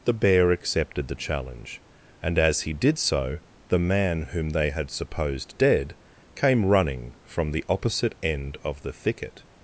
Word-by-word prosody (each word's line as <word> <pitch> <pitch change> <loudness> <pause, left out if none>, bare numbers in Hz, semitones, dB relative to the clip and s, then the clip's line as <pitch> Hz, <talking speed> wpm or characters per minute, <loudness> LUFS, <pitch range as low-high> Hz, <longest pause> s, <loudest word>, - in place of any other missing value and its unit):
The 120 - +3
bear 95 -5 +5
accepted 75 -5 -1
the - - -4
challenge, 65 -5 -7 0.4
and 85 +1 +1
as 80 -1 +4
he 80 - -4
did 145 - +2
so, 65 - 0 0.3
the 90 - +3
man 90 -2 +1
whom 80 -1 -4
they 75 -1 +1
had 75 -2 -5
supposed 70 -4 -5
dead - - +3 0.4
came 130 -7 +4
running 70 -12 +2
from 80 -3 -3
the 80 - -3
opposite - - 0
end 70 -3 -3
of - - -6
the - - -7
thicket. - - -5
80 Hz, 160 wpm, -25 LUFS, 70-95 Hz, 0.4 s, bear